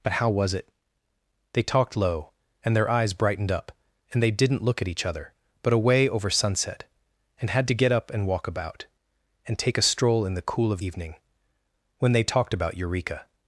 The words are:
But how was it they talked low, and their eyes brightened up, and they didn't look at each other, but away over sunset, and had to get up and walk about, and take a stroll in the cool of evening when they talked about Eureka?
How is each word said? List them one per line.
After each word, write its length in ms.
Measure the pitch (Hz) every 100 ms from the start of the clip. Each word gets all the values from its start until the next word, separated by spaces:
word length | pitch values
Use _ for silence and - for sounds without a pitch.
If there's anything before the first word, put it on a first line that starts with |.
But 100 | -
how 160 | - 117
was 240 | 98 98
it 160 | 92 - _ _ _ _ _ _ _ _
they 100 | -
talked 340 | - 135 127 -
low, 340 | 92 82 - _ _ _
and 120 | 117
their 140 | 110 107
eyes 240 | 120 113
brightened 380 | 92 104 98 98
up, 200 | 90 - - _ _ _
and 100 | 120
they 80 | 113
didn't 320 | 104 131 135
look 200 | 113 117
at 60 | 95
each 180 | 85 90
other, 280 | 78 - _ _ _
but 120 | 120
away 340 | 117 113 127 135
over 220 | 110 98
sunset, 560 | - 107 95 - - - _ _ _ _ _
and 80 | 110
had 180 | 113 131
to 60 |
get 180 | 113 127
up 200 | 120 -
and 160 | 104 98
walk 200 | 92 -
about, 380 | 85 80 - - _ _ _ _ _ -
and 100 | 110
take 200 | 131 110
a 60 |
stroll 420 | - - 123 113 95
in 100 | 90
the 60 |
cool 300 | - - 113
of 100 | 98
evening 320 | 95 90 82 82 _ _ _ _ _ _ _ _
when 140 | 123
they 120 | 120
talked 300 | 113 127 120
about 240 | 98 85 87
Eureka? 480 | 87 90 - 76 - _